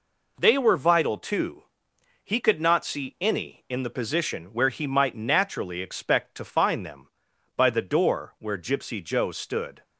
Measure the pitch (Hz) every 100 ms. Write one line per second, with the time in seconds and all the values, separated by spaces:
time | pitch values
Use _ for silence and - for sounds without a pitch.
0 | _ _ _ - 185 277 240 170 147 170
1 | 135 104 - 202 98 73 _ _ _ _
2 | _ _ - 233 233 165 165 170 - 147
3 | 135 _ 202 151 76 - _ 127 123 131
4 | 113 160 - 98 87 117 131 - 143 135
5 | 139 113 113 165 196 - 92 87 92 -
6 | - 127 - - 107 - 196 143 85 69
7 | 65 _ _ _ _ - 127 113 92 151
8 | 180 87 76 _ 107 98 85 131 - 107
9 | 85 127 101 82 - 120 76 65 _